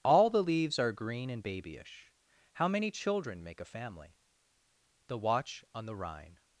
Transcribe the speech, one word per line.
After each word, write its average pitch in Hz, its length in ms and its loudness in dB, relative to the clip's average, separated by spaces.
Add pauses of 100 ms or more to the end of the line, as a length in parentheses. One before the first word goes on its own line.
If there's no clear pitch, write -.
All 190 280 8
the 220 100 6
leaves 165 380 2
are 120 120 2
green 117 380 -6
and 117 140 -6
babyish. - 680 -8 (420)
How 170 140 0
many 208 220 0
children 156 540 -4
make 85 160 -12
a 104 60 -10
family. 110 500 -12 (880)
The 127 120 -6
Watch 113 460 0 (120)
on 113 100 -8
the 110 100 -8
Rhine. 85 440 -10 (200)